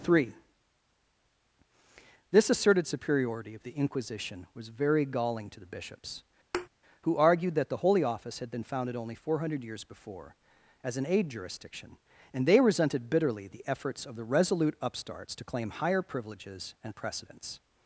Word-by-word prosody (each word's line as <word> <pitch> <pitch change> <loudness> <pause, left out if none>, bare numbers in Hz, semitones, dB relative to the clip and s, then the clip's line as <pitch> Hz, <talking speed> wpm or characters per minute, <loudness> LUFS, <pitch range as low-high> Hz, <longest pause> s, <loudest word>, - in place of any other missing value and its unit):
Three 165 -10 +4 2.0
This 210 +3 +8
asserted 200 - +5
superiority 125 -7 -1
of 110 - -15
the 125 - -12
Inquisition 110 -9 -4
was 115 -1 -13
very 145 +6 +2
galling 120 -6 -3
to 105 - -18
the 95 - -19
bishops, - - -11 0.8
who 165 +1 +1
argued 170 +3 +5
that 155 - +1
the - - -3
Holy 190 0 +5
Office 120 -3 -4
had 125 -1 -8
been 120 -2 -6
founded 125 -2 -4
only 115 -1 -7
four 155 +7 -2
hundred 155 -4 -4
years 110 -2 -10
before, - - -16 0.5
as 125 -1 -5
an 135 0 -2
aid 190 +1 +2
jurisdiction, 110 -9 -11 0.4
and 130 0 -1
they - - +10
resented 155 - +3
bitterly 135 -11 +1
the - - -17
efforts - - -4
of - - -13
the 115 - -9
resolute 155 - +3
upstarts - - -7
to - - -12
claim 115 -5 -5
higher 180 - 0
privileges 105 - -10
and - - -11
precedence. - - -8
130 Hz, 160 wpm, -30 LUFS, 115-160 Hz, 2.0 s, they